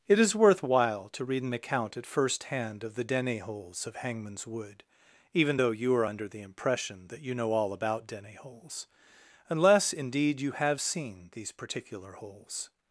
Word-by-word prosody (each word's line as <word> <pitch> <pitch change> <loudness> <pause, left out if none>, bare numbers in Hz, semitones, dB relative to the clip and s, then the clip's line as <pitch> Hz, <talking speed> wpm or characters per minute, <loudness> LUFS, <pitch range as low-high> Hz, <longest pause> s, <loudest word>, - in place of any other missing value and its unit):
It 205 +1 +7
is 225 -2 +6
worth 205 -6 +7
while 120 -7 +2
to 130 - -7
read 130 0 -2
an 125 -1 -4
account 120 -1 -3
at 120 - -9
first 135 -3 0
hand 115 -7 -5
of 110 -1 -9
the 125 - -3
dene 125 -2 -1
holes 95 -3 -8
of 115 - -11
Hangman's 110 -6 -7
Wood, 110 -3 -11 0.5
even 145 -4 +4
though 125 -3 +3
you 125 +4 +1
are 115 -2 +3
under 105 0 -5
the 110 - -14
impression 100 -2 -4
that - - -14
you 130 -4 -6
know 115 -2 -2
all 110 -3 +1
about 110 +2 -3
dene 105 -2 -13
holes, 125 -4 -12 0.6
unless 190 +5 +6
indeed 145 0 -1
you 140 -1 -2
have 145 +1 0
seen 105 - -4
these 110 -3 -9
particular 95 0 -10
holes. 105 0 -10
120 Hz, 185 wpm, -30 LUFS, 105-135 Hz, 0.6 s, It